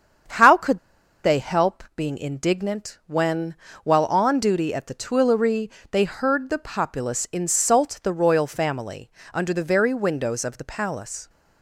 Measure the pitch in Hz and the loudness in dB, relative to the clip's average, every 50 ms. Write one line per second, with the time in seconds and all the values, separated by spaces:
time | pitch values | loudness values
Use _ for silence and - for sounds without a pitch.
0 | _ _ _ _ _ - - - - 254 330 370 - - 247 175 _ _ _ _ | _ _ _ _ _ -14 2 6 8 8 8 6 4 -2 -2 -2 _ _ _ _
1 | _ _ _ _ - 170 151 139 - - 180 170 170 190 - _ - - _ - | _ _ _ _ 0 0 0 0 0 -2 0 2 2 2 0 _ -20 -16 _ -8
2 | 156 147 143 - - 143 143 139 - 170 185 185 196 202 208 214 208 - - _ | -6 -6 -6 -6 -8 -8 -8 -4 0 0 0 0 0 -6 -6 -6 _ -16 -20 _
3 | _ - 151 165 165 165 160 165 165 165 160 _ - - - - _ 156 156 156 | _ -4 -2 0 0 0 0 -2 -4 -6 -10 _ -20 -20 -20 -10 _ 2 2 4
4 | 156 - 165 185 214 254 285 269 220 208 190 170 160 151 - 135 - - 135 - | 4 2 2 2 2 2 0 2 2 0 0 0 -2 -2 -4 -6 -8 -10 -14 -14
5 | - - 247 254 262 247 233 214 226 226 220 220 220 208 - - - - - 196 | -8 -2 0 2 4 4 2 2 2 0 0 -2 -4 -8 -14 -20 -14 -4 0 0
6 | 202 180 - - 262 269 277 277 262 262 311 302 _ - - 208 170 - - 135 | 0 0 -2 -4 0 0 0 0 -2 -4 -6 -6 _ -10 -6 -6 -6 -4 -4 -6
7 | 123 120 123 - - - - 175 175 160 - - - - 233 247 294 - - - | -4 -4 -4 -6 -6 -6 -6 -6 -4 -2 -2 -2 2 4 4 2 2 0 -6 -6
8 | - 196 180 165 170 170 165 160 151 139 - - 160 151 139 127 113 104 98 101 | -4 -4 -2 2 2 4 4 2 0 -2 -2 -2 -2 -2 -2 -4 -8 -10 -12 -14
9 | 113 _ _ - - - - 165 180 170 175 175 165 156 185 190 214 247 262 240 | -16 _ _ -20 -20 -8 -6 -4 -4 -2 -2 -4 0 2 2 2 2 2 0 0
10 | 202 180 156 139 131 117 117 120 - 123 - - 123 - - - 214 196 156 107 | -2 -2 -2 -2 -2 -2 -2 -4 -6 -8 -8 -10 -16 -12 -8 -6 -6 -6 -6 -8
11 | 104 - - - - _ _ _ _ _ _ _ | -10 -12 -14 -16 -16 _ _ _ _ _ _ _